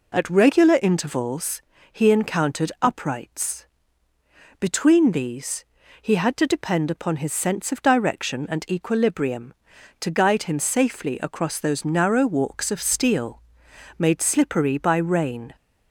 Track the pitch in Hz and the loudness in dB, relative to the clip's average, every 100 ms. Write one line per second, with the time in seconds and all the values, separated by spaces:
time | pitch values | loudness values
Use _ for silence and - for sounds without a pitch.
0 | _ 185 - 180 247 - 330 330 190 175 | _ -4 2 4 6 6 4 4 2 0
1 | 147 135 120 143 - - _ _ _ - | 0 -4 -4 -6 -8 -10 _ _ _ 2
2 | 220 214 214 170 151 - 160 - - - | 4 4 0 0 -2 -2 -6 0 -2 -2
3 | - 123 - - - - _ _ _ _ | -8 -8 -10 -8 -8 -8 _ _ _ _
4 | _ _ _ _ - _ 190 - 302 339 | _ _ _ _ -20 _ -4 2 4 6
5 | 294 160 123 120 - - _ _ _ - | 4 2 -4 -8 -10 -12 _ _ _ -12
6 | - 202 214 - 302 320 - 175 151 165 | 0 2 2 0 0 0 0 0 0 -4
7 | 180 156 147 - 180 202 - 269 277 254 | -4 -4 -4 -2 -2 -4 -6 0 2 4
8 | 190 - - 127 151 156 - 185 - 226 | 2 -4 -8 -8 -6 -6 -4 -6 -2 0
9 | 226 180 139 120 120 _ _ - - _ | 0 0 -4 -4 -12 _ _ -20 -20 _
10 | 175 165 190 214 - 151 - 247 254 - | -4 2 2 2 -2 -4 -2 0 0 0
11 | 147 123 - - 160 - 151 143 151 170 | -6 -6 -8 -4 -6 -2 -2 -2 -2 0
12 | 180 233 269 147 135 - - 202 - - | 2 2 2 0 -2 -4 -6 -6 -4 0
13 | 254 180 117 - _ _ _ - - - | 0 0 -4 -10 _ _ _ -20 -20 0
14 | 165 165 - - 285 175 143 139 175 165 | 0 2 0 0 0 0 0 0 0 0
15 | 170 180 143 120 117 - _ _ _ | 0 0 -2 -6 -14 -18 _ _ _